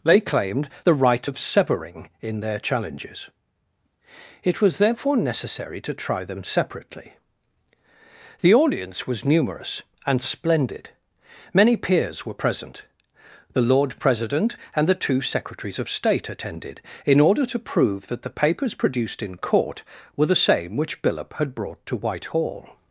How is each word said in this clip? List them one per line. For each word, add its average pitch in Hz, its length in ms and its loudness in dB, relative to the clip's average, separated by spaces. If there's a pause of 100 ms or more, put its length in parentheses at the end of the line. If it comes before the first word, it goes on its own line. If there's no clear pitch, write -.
They 170 160 8
claimed 123 500 0 (160)
the 170 80 6
right 127 340 4
of 135 120 -6
severing 85 680 -2 (120)
in 110 200 -6
their 107 180 -4
challenges. 95 720 -6 (1120)
It - 180 0
was 190 160 4
therefore 240 400 2
necessary 113 640 -4
to 151 120 -6
try 101 300 -4
them 92 200 -8
separately. - 720 -6 (1300)
The 185 120 6
audience 185 540 2
was 117 180 -4
numerous 135 580 0 (220)
and 131 160 2
splendid. - 680 -2 (600)
Many 220 240 6
peers 135 500 -2
were 107 80 -8
present. - 480 -4 (680)
The 127 100 2
Lord 131 360 2
President 131 560 0 (200)
and 151 120 2
the 180 140 0
two 131 220 0
Secretaries - 560 -6
of 117 100 -6
State - 400 -2
attended 80 540 -10 (240)
in 143 120 6
order 214 280 4
to - 120 -6
prove 104 500 0
that 123 120 -6
the - 160 -12
papers 175 380 0
produced 123 480 -4
in 92 160 -10
Court - 440 0 (320)
were 151 120 2
the 175 80 2
same 98 420 0
which 151 240 -4
Billop 80 340 -2
had 135 200 -4
brought 85 320 -8
to 127 100 -4
Whitehall. 110 720 -4 (220)